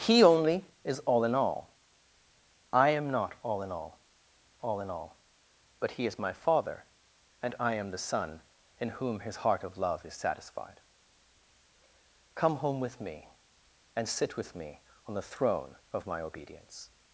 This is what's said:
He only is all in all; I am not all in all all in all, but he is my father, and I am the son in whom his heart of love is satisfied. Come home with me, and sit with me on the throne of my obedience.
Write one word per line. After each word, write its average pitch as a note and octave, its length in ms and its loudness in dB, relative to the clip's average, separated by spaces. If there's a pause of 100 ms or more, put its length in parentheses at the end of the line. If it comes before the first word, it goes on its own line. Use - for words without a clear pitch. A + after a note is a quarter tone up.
He A#3 220 8
only E3 420 8 (180)
is C3 180 -2
all A#2+ 220 4
in A#2 120 2
all; G#2 400 -2 (960)
I C3 160 6
am D3 220 0
not A2 220 -2 (100)
all G#2+ 180 -2
in G2 100 -6
all D#2+ 280 -10 (640)
all G#2+ 180 -4
in G2 100 -8
all, E2 280 -10 (600)
but - 140 -2
he B2 120 -4
is G#2+ 140 -4
my G2 120 -2
father, C#3 540 0 (560)
and B2 160 -4
I A#2 180 0
am G2+ 160 -4
the F#2 60 -8
son E2+ 440 -4 (400)
in A#2+ 80 -2
whom A2+ 320 -6
his G#2+ 160 -10
heart G#2 260 2
of F#2 140 -10
love F2+ 280 -2
is E2 80 -14
satisfied. - 680 -6 (1500)
Come D#3+ 220 2
home C#3 240 -2
with B2 180 -6
me, D#2+ 300 -12 (680)
and A#2 140 -2
sit - 260 -2
with - 220 -8
me D2+ 240 -12 (260)
on G#2 80 -10
the G2 60 -2
throne E2+ 560 -2 (160)
of F#2+ 120 -6
my E2+ 140 -4
obedience. D#2 680 -12 (240)